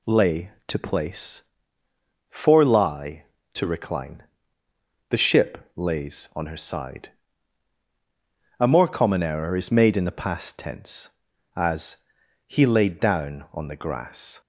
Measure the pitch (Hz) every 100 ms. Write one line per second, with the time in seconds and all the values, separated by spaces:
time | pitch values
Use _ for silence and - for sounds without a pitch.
0 | - 110 95 80 92 _ - - - 92
1 | 78 - - - _ _ _ _ _ _
2 | _ _ _ - - 156 143 110 92 73
3 | 73 80 _ _ _ - 87 82 - 78
4 | 67 73 _ _ _ _ _ _ _ _
5 | _ 117 - 147 - - _ - 87 78
6 | 71 - - 80 78 80 - 80 64 -
7 | - _ _ _ _ _ _ _ _ _
8 | _ _ _ _ _ _ 123 165 180 -
9 | 113 92 82 78 80 92 - 117 113 101
10 | 87 - 98 87 - - - 80 98 -
11 | - _ _ _ _ - 85 80 - -
12 | _ _ _ _ _ - 131 113 101 87
13 | 110 90 71 71 73 82 76 71 80 64
14 | 62 - - -